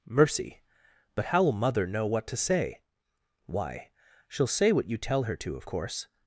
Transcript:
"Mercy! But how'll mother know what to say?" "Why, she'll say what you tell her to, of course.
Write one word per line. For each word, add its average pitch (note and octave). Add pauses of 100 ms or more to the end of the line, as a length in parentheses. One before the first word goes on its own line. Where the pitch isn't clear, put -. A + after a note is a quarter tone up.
"Mercy! - (500)
But G#2+
how'll F3
mother A2
know G#2+
what A2
to -
say?" E3 (640)
"Why, E2 (360)
she'll -
say G#3
what D#3
you A2+
tell C3+
her A2+
to, D#2
of B1+
course. - (200)